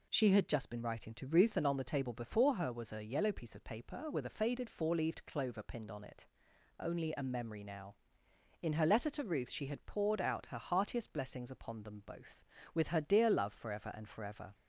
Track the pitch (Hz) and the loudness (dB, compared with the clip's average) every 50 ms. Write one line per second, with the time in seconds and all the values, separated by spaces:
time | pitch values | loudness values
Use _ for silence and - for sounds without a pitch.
0 | _ _ - - 220 208 190 202 - - - 135 - - 120 117 117 117 113 117 | _ _ 2 6 6 8 8 6 6 4 2 0 0 -2 -4 -4 -2 -2 -2 -4
1 | - 110 110 - 135 135 156 170 214 233 - 180 151 143 139 135 127 - - 143 | -6 -8 -8 -8 -4 4 8 8 8 8 6 2 2 4 2 2 0 0 0 0
2 | 131 127 113 - 117 - - 220 254 285 247 190 165 131 120 120 113 - 107 110 | 0 0 -4 -6 -8 0 4 4 4 4 4 2 -2 -2 -2 -2 -4 -4 -4 -4
3 | 107 107 120 147 196 214 - - 123 113 - 110 _ - 120 113 - - - 233 | -6 -2 0 0 0 0 0 -2 -6 -8 -8 -10 _ -8 -8 -8 -8 -8 -8 -6
4 | 294 311 233 156 117 120 - - 220 240 247 233 247 226 - - 160 160 170 165 | -6 -2 -2 -2 -4 -4 -2 -2 0 0 0 -2 -4 -8 -4 -2 0 0 2 2
5 | 160 160 160 - - - - 151 135 127 117 113 - - - 120 110 107 104 104 | 0 0 -2 -4 -14 -6 -4 -2 -2 -2 -4 -6 -8 -8 -8 -8 -8 -8 -10 -10
6 | 101 - - - - _ _ _ _ _ _ _ _ _ _ - - 165 170 170 | -10 -12 -14 -16 -18 _ _ _ _ _ _ _ _ _ _ -6 -4 -2 -2 0
7 | 165 160 - - 131 131 123 123 117 113 107 104 101 101 101 98 98 98 - _ | -2 -2 -2 -2 -4 -2 -2 -4 -4 -4 -8 -8 -8 -8 -8 -8 -8 -10 -14 _
8 | _ _ _ _ _ _ _ _ _ _ _ _ - 160 156 160 160 160 196 240 | _ _ _ _ _ _ _ _ _ _ _ _ -2 0 2 4 4 4 4 4
9 | - 302 - - 269 202 170 135 127 - - - 143 131 170 - _ - - 208 | 4 0 -2 -4 -2 0 0 0 0 -2 -4 -4 -4 -4 -6 -8 _ -6 -2 0
10 | 202 208 214 196 147 127 120 90 - - 131 117 - - 175 185 202 - - 240 | 2 2 2 0 0 -2 -2 -2 -4 -6 -8 -8 -2 0 2 2 2 2 -2 -4
11 | - - _ 147 131 - - 127 123 131 131 _ - - 117 113 104 107 107 104 | -4 -2 _ -4 -2 -2 -4 -4 -4 -8 -10 _ -8 -8 -8 -8 -8 -10 -10 -10
12 | - - - 90 - - - - - _ - - - - - 165 156 - 170 160 | -12 -12 -14 -14 -14 -20 -20 -20 -20 _ -20 -20 -20 -4 0 0 0 2 2 0
13 | 147 _ 196 214 233 226 196 127 101 104 - - - 117 104 104 - 110 - 110 | 2 _ 6 6 6 6 4 4 2 0 -4 -8 -6 -6 -6 -6 -6 -8 -8 -8
14 | 110 104 - - 107 101 110 - 92 90 - _ _ | -10 -10 -10 -8 -8 -8 -8 -10 -12 -14 -14 _ _